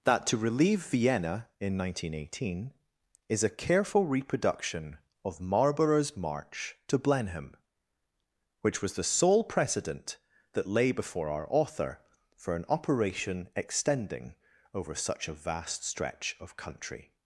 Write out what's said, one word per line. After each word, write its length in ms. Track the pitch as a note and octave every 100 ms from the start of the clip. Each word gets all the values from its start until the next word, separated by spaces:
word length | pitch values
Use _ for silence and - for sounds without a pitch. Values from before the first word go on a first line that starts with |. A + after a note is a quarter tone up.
That 220 | - A#2 -
to 100 | A2+
relieve 440 | A2+ A#2+ F3+ G#3+
Vienna, 680 | - B2+ A#2 A#2+ E2 G2+ - _
in 180 | G2 F#2+
nineteen 380 | F#2 F2 E2
eighteen, 580 | D#2 D2 - A2+ F2 B2+ _ _ _ _ _ _
is 140 | A2
a 120 | G#2+
careful 500 | - - F3+ G3+ G3+
reproduction 920 | F3+ C3 - C3 G2+ - - E2+ D2+ D2+ _ _
of 160 | G2 E2+
Marlborough's 800 | F#2 G2+ C#3 D3 D#3 D3+ C#3+ G2
march 580 | E2 D2 - - - - -
to 100 | C3+
Blenheim, 580 | C#3 C3+ G#2 E2 C#2 - _ _ _ _ _ _ _ _ _ _
which 200 | G#2+ -
was 120 | G2
the 100 | -
sole 400 | F#2 - F3 G#3
precedent 760 | A3 - C#3+ - - D2 - - _ _ _
that 120 | -
lay 260 | F2+ G#2+ C3
before 380 | A#2 - F2+ D2+
our 160 | D2+ D#2
author 480 | D3 D3 - C2+ - _ _ _
for 200 | _ -
an 100 | E2+ E2
operation 840 | D#3 - C3 G2+ - - F#2 F2
extending 760 | - - - - C#3 F#2+ B1+ B1 - _ _ _
over 220 | G2+ D#2
such 320 | D2 - - -
a 100 | D2+
vast 460 | E2+ E2 D#2 -
stretch 520 | - - C2+ - - -
of 180 | E2+ -
country. 540 | - - - B1 C#2 _